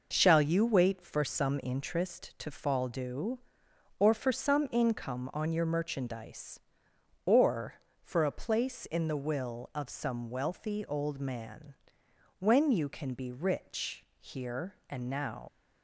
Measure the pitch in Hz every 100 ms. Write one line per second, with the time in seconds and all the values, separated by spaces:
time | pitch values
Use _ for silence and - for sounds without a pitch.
0 | _ - 190 156 147 180 233 208 185 190
1 | - 151 147 - 139 143 - 131 - 165
2 | 185 - - _ - - 147 131 127 123
3 | 127 127 196 254 - _ _ _ _ _
4 | 208 220 269 240 - 285 302 240 233 220
5 | - 127 127 - 156 165 165 165 165 -
6 | 123 113 110 - - - _ _ _ _
7 | _ _ - 240 160 120 113 - _ _
8 | - 170 151 - - 226 262 - - 170
9 | 160 147 143 143 127 120 123 151 143 -
10 | 143 120 117 123 147 - 214 208 - 147
11 | 147 139 135 120 113 - 139 - _ _
12 | _ _ _ _ 190 254 311 202 147 -
13 | 135 123 127 123 180 160 - - - -
14 | _ _ - 135 123 123 185 - _ 127
15 | 123 139 135 117 120 _ _ _